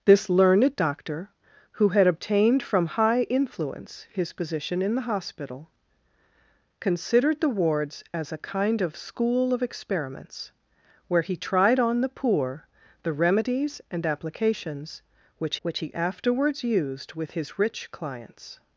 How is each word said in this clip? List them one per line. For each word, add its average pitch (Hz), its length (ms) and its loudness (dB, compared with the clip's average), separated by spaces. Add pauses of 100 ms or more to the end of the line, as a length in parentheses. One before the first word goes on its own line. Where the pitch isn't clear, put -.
This 196 260 8
learned 190 440 6
doctor, 156 540 -4 (440)
who 208 160 4
had 180 180 6
obtained 214 560 2
from 175 340 0
high 226 260 2
influence - 880 -4
his 175 220 -4
position 165 480 -4
in 202 140 0
the 247 80 -4
hospital, 160 680 -8 (1080)
considered 247 600 0
the 302 100 2
wards 156 600 -2
as 160 200 -6
a 160 80 -8
kind 208 420 -2
of 165 160 -4
school 247 560 -2
of 240 80 -2
experiments, 151 920 -8 (560)
where 175 140 4
he 180 140 -4
tried 196 440 2
on 240 220 0
the 262 80 -2
poor 147 580 -2 (360)
the 165 100 -4
remedies 214 640 0 (120)
and 170 140 -6
applications 160 960 -4 (340)
which 160 240 -4
which 165 180 -6
he - 140 -6
afterwards 247 680 -2
used 156 520 -2
with 160 160 -6
his - 280 -6
rich - 320 -2
clients. - 680 -12 (160)